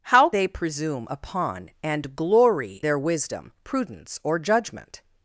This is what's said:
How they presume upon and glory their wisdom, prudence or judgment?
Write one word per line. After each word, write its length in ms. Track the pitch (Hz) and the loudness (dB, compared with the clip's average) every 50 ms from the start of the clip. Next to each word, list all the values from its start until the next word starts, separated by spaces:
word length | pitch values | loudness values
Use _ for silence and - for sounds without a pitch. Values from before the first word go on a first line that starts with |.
| _ | _
How 260 | - 247 247 285 339 | 6 6 6 6 6
they 180 | - 196 190 | 4 0 0
presume 580 | 185 - - 170 165 151 143 156 160 147 123 113 - | -2 -2 -4 -6 -4 -4 -4 -4 -4 -4 -4 -6 -8
upon 600 | 139 - - - - 185 170 131 92 92 92 - _ _ | -10 -10 -10 -8 -4 -4 -2 -2 -4 -8 -12 -18 _ _
and 340 | - 156 151 151 143 135 139 | -4 -4 -4 -4 -4 -8 -6
glory 680 | - 160 170 208 226 247 240 208 147 120 98 98 98 | -4 0 4 6 6 6 6 4 2 -4 -6 -8 -4
their 160 | - 151 147 | -2 0 0
wisdom, 540 | 143 135 165 170 151 - - 113 90 62 - _ _ _ | 0 0 0 -2 -2 -2 -6 -8 -10 -10 -16 _ _ _
prudence 560 | - - 262 240 156 110 78 - - - - _ | -4 -2 -2 -2 -4 -8 -16 -16 -16 -16 -6 _
or 160 | 147 160 170 | -2 -2 -2
judgment? 640 | 147 202 214 233 220 - - 101 - _ - - _ _ _ _ | 0 2 2 2 2 -2 -14 -16 -18 _ -20 -20 _ _ _ _